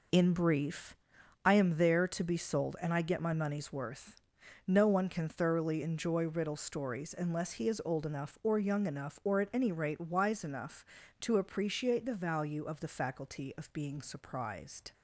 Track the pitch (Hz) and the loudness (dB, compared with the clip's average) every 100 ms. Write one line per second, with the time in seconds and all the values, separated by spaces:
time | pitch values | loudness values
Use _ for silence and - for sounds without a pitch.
0 | _ 180 180 170 170 147 143 - - - | _ 6 6 4 2 2 0 -8 -16 -20
1 | _ - - _ 190 202 185 160 170 170 | _ -20 -20 _ 4 6 4 4 4 6
2 | 180 - 175 170 - 143 135 - 165 170 | 2 -2 -2 -2 0 -2 -2 -4 -2 0
3 | 165 180 165 160 151 147 - 139 117 139 | 0 -2 0 -2 -2 -4 -6 -6 -6 -8
4 | - - _ _ - - - 190 214 190 | -18 -20 _ _ -20 -10 4 6 6 4
5 | 190 - 160 - 165 165 160 160 160 160 | 2 -2 -4 0 2 2 0 -2 -2 -2
6 | 170 165 165 160 156 151 - 156 135 120 | 0 0 0 -2 -2 -4 -8 -6 -4 -4
7 | 156 - 175 165 175 - 226 214 - 165 | -6 -4 -2 0 -4 -2 -2 -2 -2 -2
8 | 151 147 147 - 220 214 202 202 190 143 | -2 -6 -8 -4 0 0 2 0 0 -2
9 | 143 - 196 196 202 247 247 165 151 156 | -8 -6 0 2 2 2 0 2 -2 -2
10 | 165 175 208 214 156 135 127 - - - | -2 2 2 0 -4 -6 -8 -12 -20 -20
11 | - _ - 220 190 - 202 - 247 240 | -20 _ 2 2 2 -2 -2 0 0 0
12 | 233 214 175 160 151 151 151 156 156 - | -2 -4 -2 0 -2 -4 -6 -6 -8 -4
13 | 131 - 139 - 135 - - - 143 143 | -4 -4 -12 -10 -10 -10 -10 -6 -6 -6
14 | - 175 - 135 110 92 101 - - _ | -10 -14 -8 -6 -4 -6 -12 -16 -18 _